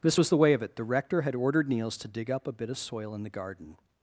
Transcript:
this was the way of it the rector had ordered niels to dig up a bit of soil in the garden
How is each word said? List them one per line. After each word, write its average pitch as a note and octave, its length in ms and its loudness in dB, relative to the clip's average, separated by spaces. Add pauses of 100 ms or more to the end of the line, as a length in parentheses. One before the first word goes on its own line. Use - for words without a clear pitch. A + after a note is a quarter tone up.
this E3 160 4
was E3+ 140 6
the E3+ 80 4
way D3+ 160 8
of A#2 100 2
it - 140 -10
the A#2 60 -6
rector C3+ 400 0
had C3+ 120 -2
ordered C#3 340 0
niels A2+ 300 -2
to - 80 -12
dig A2+ 240 -8
up B2+ 160 -4
a B2+ 60 -6
bit A2+ 160 -8
of C3 80 -6
soil G#2+ 360 -8
in G#2 100 -8
the G#2+ 60 -8
garden F2 480 -12 (260)